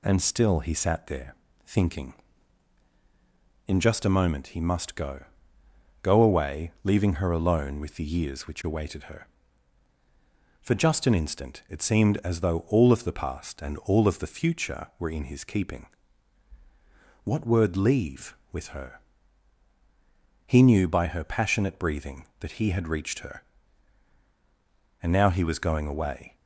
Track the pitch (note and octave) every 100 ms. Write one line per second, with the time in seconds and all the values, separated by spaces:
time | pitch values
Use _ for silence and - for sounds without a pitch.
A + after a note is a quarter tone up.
0 | G2 F#2+ - - A2+ E2 D2 D#2 E2+ E2
1 | - C#2 B1+ - _ _ - - F2 -
2 | B1+ - _ _ _ _ _ _ _ _
3 | _ _ _ _ _ _ - F#2+ A2+ A2
4 | G2+ F#2+ F2+ D2 - E2+ E2 F2 - -
5 | C#2+ C2+ - _ _ _ _ _ _ _
6 | F#2 G#2 A2+ F2 C#2+ C#2+ E2 _ F#2+ G#2
7 | G2+ D#2+ F#2+ E2 E2+ E2 C#2 D2 D2+ -
8 | D2+ F2 D2+ C2+ - D2 D#2+ D#2 D#2 D2+
9 | - D2 - _ _ _ _ _ _ _
10 | _ _ _ _ _ _ - A#2+ D#3+ D#3
11 | C3+ G2 D2 - C2+ - _ F2+ - A2
12 | G#2 G2+ F2+ E2+ F2 E2 - G#2+ B2 A2+
13 | - - C#2 C2+ - - D2 D2 - G2+
14 | G#2 - D2+ - E3 E3 - - D#2+ _
15 | E2 D#2+ C2 C#2+ - G#2 F#2 B1 - _
16 | _ _ _ _ _ - - _ _ _
17 | _ _ - G#2+ A#2 A2+ G#2+ F#2 G#2 C#3
18 | E2 C2 - - _ E2 - D2+ C2 -
19 | _ _ _ _ _ _ _ _ _ _
20 | _ _ _ _ _ B2+ B2+ G#2 F2+ F2+
21 | E2+ E2 D2+ - G#2+ - G2 - E2+ D2
22 | C#2+ C2+ - _ - - G#2+ F#2 D#2+ D#2+
23 | D#2 - - - _ _ _ _ _ _
24 | _ _ _ _ _ _ _ _ _ _
25 | E2 F#2 G2+ F2+ E2 D#2 E2+ D#2 D2+ D2
26 | D2+ C2 - _